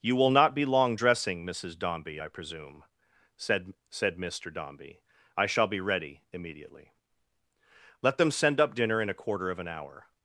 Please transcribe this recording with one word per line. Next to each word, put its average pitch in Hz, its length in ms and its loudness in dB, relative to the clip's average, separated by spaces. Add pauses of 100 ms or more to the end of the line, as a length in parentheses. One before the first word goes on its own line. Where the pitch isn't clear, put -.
"You 120 140 0
will 131 160 6
not 139 240 6
be 143 100 0
long 131 300 4
dressing, 104 500 2
Missus 87 320 -8
Dombey, 82 460 -6
I 78 80 -8
presume?" 78 560 -14 (520)
said 95 380 -4 (160)
said 95 260 -2
Mister 87 320 -8
Dombey. 73 540 -14 (360)
"I 101 80 2
shall 107 220 2
be 98 120 -4
ready 87 420 -4 (120)
immediately." 76 580 -14 (1080)
"Let 131 160 2
them 160 140 4
send 147 280 2
up 143 140 4
dinner 113 280 2
in 104 60 -2
a 98 60 -4
quarter 92 360 -4
of 90 100 -6
an 87 100 -8
hour." 73 380 -12 (180)